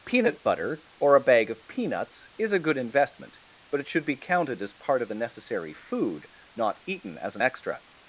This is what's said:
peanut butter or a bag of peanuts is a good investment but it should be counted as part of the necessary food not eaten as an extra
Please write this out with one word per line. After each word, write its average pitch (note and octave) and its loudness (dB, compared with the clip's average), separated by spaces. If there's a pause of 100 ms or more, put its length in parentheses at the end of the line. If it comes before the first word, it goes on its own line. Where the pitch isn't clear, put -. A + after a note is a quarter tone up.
peanut A#3 2
butter G#2 -2 (160)
or C#3+ 8
a B2+ 6
bag A#2 6
of - -10
peanuts A#2+ -6 (100)
is G#3+ 0
a F#3+ 2
good D3+ 0
investment B2+ 0 (300)
but C#3+ -2
it C#3 -6
should D#3 -2
be C#3+ -2
counted C3 -2
as G2+ -8
part C3 0
of G#2+ -4
the G#2+ -6
necessary G#2+ -6
food A#2+ -6 (280)
not G#2+ -2
eaten A2 -10
as F#2+ -8
an G#2 -2
extra - -2 (280)